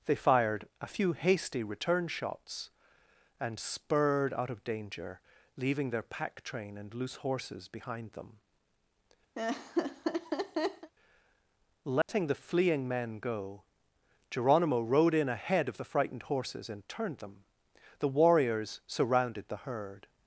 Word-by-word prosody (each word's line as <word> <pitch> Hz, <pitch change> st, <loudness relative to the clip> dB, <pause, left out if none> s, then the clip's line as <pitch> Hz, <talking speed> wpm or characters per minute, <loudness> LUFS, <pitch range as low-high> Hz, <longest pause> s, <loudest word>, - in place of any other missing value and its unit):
They 150 Hz, -, +4 dB
fired 110 Hz, -6 st, +4 dB
a -, -, -6 dB
few 185 Hz, -5 st, +1 dB
hasty 165 Hz, -7 st, +2 dB
return 170 Hz, -, 0 dB
shots -, -, -6 dB, 0.7 s
and 115 Hz, -2 st, -4 dB
spurred 145 Hz, -2 st, +2 dB
out 125 Hz, +1 st, -2 dB
of 115 Hz, -5 st, -8 dB
danger, 110 Hz, -3 st, -6 dB, 0.4 s
leaving 140 Hz, +1 st, 0 dB
their 115 Hz, -2 st, -1 dB
pack -, -, -7 dB
train 100 Hz, -1 st, -8 dB
and 105 Hz, +1 st, -13 dB
loose 130 Hz, +2 st, -5 dB
horses 130 Hz, -8 st, -5 dB
behind 115 Hz, +1 st, -9 dB
them. 110 Hz, -, -14 dB, 3.5 s
Letting 210 Hz, -8 st, +2 dB
the 140 Hz, -, +2 dB
fleeing 170 Hz, -7 st, +2 dB
men 120 Hz, -3 st, -3 dB
go, 100 Hz, -5 st, -5 dB, 0.7 s
Geronimo 140 Hz, +1 st, +5 dB
rode 155 Hz, +8 st, +5 dB
in 155 Hz, -4 st, +4 dB
ahead 155 Hz, -, +1 dB
of -, -, -8 dB
the -, -, -7 dB
frightened 140 Hz, -4 st, 0 dB
horses 130 Hz, -4 st, -4 dB
and 100 Hz, -2 st, -10 dB
turned 210 Hz, -, -4 dB
them. 100 Hz, -1 st, -14 dB, 0.6 s
The 145 Hz, -, +2 dB
warriors 135 Hz, -8 st, +5 dB
surrounded 125 Hz, -4 st, +1 dB
the 105 Hz, -, -5 dB
herd. 100 Hz, -6 st, -8 dB
125 Hz, 125 wpm, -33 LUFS, 110-150 Hz, 3.5 s, Geronimo